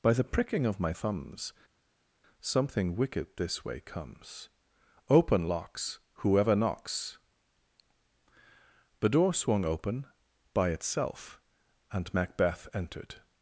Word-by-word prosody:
"By 115 - +6
the 130 +2 +3
pricking 235 - 0
of 105 -4 0
my 80 -3 0
thumbs, 100 +3 -5 0.9
Something 105 -10 0
wicked 130 +2 -2
this - - -2
way - - -7
comes. - - -12 0.6
Open, 115 - +6
locks, 85 -2 -4 0.2
Whoever 100 +2 +6
knocks!" 110 +2 -1 1.8
The 110 - +5
door 175 - +5
swung 105 - +2
open 100 - -3 0.4
by 90 -2 +3
itself, 80 - -3 0.5
and 90 0 -5
Macbeth 90 -1 0
entered. 90 -5 -8
100 Hz, 105 wpm, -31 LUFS, 90-130 Hz, 1.8 s, By